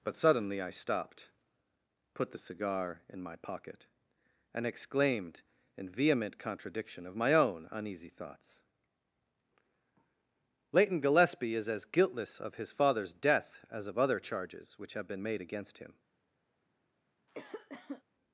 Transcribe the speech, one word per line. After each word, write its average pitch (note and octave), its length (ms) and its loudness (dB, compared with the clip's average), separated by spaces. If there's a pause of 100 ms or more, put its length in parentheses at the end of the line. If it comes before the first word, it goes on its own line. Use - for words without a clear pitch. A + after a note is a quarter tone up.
But G#2+ 120 -4
suddenly A2 440 4
I F#2 120 -4
stopped, - 580 -4 (840)
put - 160 -2
the - 80 -14
cigar F#2 680 -4
in F#2+ 140 -10
my E2+ 140 -8
pocket, - 500 -12 (680)
and A#2 120 -4
exclaimed A#2+ 760 0 (380)
in F#2+ 100 -8
vehement A#2 500 0
contradiction F#2+ 680 -8
of F#2 100 -10
my A#2+ 160 2
own G#2+ 400 4
uneasy G2 380 -8
thoughts: - 520 -16 (2000)
"Leighton F3+ 260 6
Gillespie C#3 540 4
is A2 160 -2
as G#2 160 -4
guiltless E3 560 0
of G#2 140 -8
his G#2+ 180 -8
father's A2 400 2
death C3+ 560 0
as G#2+ 160 -8
of G2+ 120 -4
other B2 220 4
charges F2+ 540 -8
which G2 180 -14
have G2+ 160 -8
been G2 140 -6
made G#2+ 180 -2
against F#2 380 -8
him. - 160 -16 (2500)